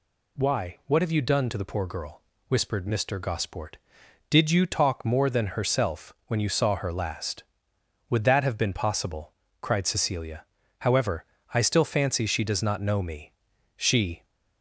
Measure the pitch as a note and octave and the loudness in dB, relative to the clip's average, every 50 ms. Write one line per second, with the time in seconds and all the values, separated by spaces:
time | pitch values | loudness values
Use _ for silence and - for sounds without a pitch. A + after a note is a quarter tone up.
0 | _ _ _ _ _ _ _ - C3+ C#3 C#3 A2+ F#2 F2 - _ _ - C#3 D#3+ | _ _ _ _ _ _ _ 0 0 2 2 0 -2 -6 -10 _ _ 0 2 2
1 | F3+ D#3+ E3 D#3 B2+ C3 C#3+ C#3+ C3 A#2 - G#2 G2 - - G#2+ F#2+ F2 - F2+ | 2 2 0 0 2 2 2 2 2 0 -2 -4 -6 -4 -2 -4 -4 -2 -4 -6
2 | D2+ D2 - - _ _ _ _ _ _ B2+ A#2 - _ A2+ G2+ F2+ G2 G#2+ G2+ | -8 -8 -12 -16 _ _ _ _ _ _ 0 0 0 _ -2 -4 -2 -2 -2 -2
3 | - - G#2 F#2+ F2+ F#2+ E2+ D#2+ - - - F2+ D#2 - - _ _ _ _ - | -2 -4 -6 -4 -4 -4 -4 -4 -6 -8 -8 -12 -12 -12 -16 _ _ _ _ -20
4 | - - _ _ _ _ - D#3 D#3+ D#3 E3 F3+ F#3 - - - D3 C#3 B2 - | -20 -20 _ _ _ _ 4 4 4 6 2 2 2 2 2 2 2 2 2 0
5 | - A#2 A#2 C3 C#3 C#3 A#2+ A#2+ A2 F#2+ - A2+ G#2 - - - A#2+ F2 D#2 - | -2 0 2 2 2 2 2 0 0 0 -2 -4 -2 -2 0 0 0 0 -2 -6
6 | - - - _ _ _ A2+ A2 G#2 G2 - - B2 G#2+ G2+ F#2 - F2+ E2+ F#2 | -12 -20 -20 _ _ _ -2 0 0 0 0 0 2 2 0 0 -2 -4 -4 -2
7 | F2 D#2+ D#2 - - - - - - _ _ _ _ _ _ _ _ _ _ _ | -4 -4 -6 -8 -8 -10 -10 -10 -14 _ _ _ _ _ _ _ _ _ _ _
8 | _ _ B2 A#2 G#2 B2+ C3 C#3+ C3 C3+ A#2 G#2 A2+ G2+ F#2 - - G#2+ G#2 - | _ _ -2 2 4 4 4 4 2 0 0 0 -2 -2 0 -2 -2 -2 -2 -2
9 | - F#2+ D#2 D#2 D#2 - _ _ _ _ _ _ - - A#2 G2+ F2+ - - G2+ | -6 -6 -6 -8 -10 -14 _ _ _ _ _ _ -2 -2 0 0 0 -2 -2 -2
10 | - - F#2+ E2+ D#2+ D#2+ D#2 D#2+ - _ _ _ _ _ _ _ - B2 B2 C3 | -2 -2 -4 -6 -6 -8 -12 -14 -16 _ _ _ _ _ _ _ 0 2 2 2
11 | B2 G#2 E2+ E2 - _ _ _ _ _ - A#2+ A#2 - - E3 D3 - - D3+ | 2 0 -4 -4 -8 _ _ _ _ _ 0 0 0 4 4 2 2 4 0 0
12 | C#3+ C3+ - - A2+ G#2 - - G#2+ G2+ G#2 F2+ A2+ G#2 G#2 G2 G#2 G2+ G#2 G2+ | 0 0 0 0 0 0 0 -2 0 0 0 0 0 -2 -2 -2 -2 0 0 0
13 | F#2 E2+ D#2 D2 - - _ _ _ _ _ _ _ _ _ _ - - - A#2+ | -2 -4 -6 -10 -12 -20 _ _ _ _ _ _ _ _ _ _ 0 2 2 2
14 | G2+ F2 E2+ - _ _ _ _ _ _ _ _ | 2 0 -4 -10 _ _ _ _ _ _ _ _